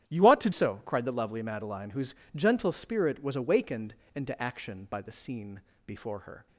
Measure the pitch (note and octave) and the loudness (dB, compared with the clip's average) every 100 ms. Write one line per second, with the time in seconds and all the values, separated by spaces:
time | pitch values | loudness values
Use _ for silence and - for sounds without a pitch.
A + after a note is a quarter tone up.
0 | _ D#3+ G#3 B3 G#3+ - C#3+ G2 - C3 | _ 8 8 8 4 2 0 0 -2 -2
1 | A#2+ A#2+ A2 A2+ A2+ G#2+ G#2+ G2 G#2 C3+ | 0 -2 -2 -4 -6 -6 -6 -8 -6 -6
2 | C3 - - D3 G3 A#3+ F#3 - - A3+ | -6 -10 -14 0 2 4 0 -2 -4 0
3 | E3 - C#3+ C3+ B2 G#3 - A2+ G#2+ - | 0 0 -4 0 4 4 2 -8 -8 -12
4 | _ D3 C3+ B2+ B2 - - F#2+ G2 G2+ | _ -8 -6 -4 -6 -6 -12 -12 -8 -8
5 | G2 - - A#2+ G2+ F#2+ _ _ - G2+ | -8 -14 -10 -10 -10 -14 _ _ -14 -10
6 | A#2 G2+ - - _ | -8 -8 -10 -18 _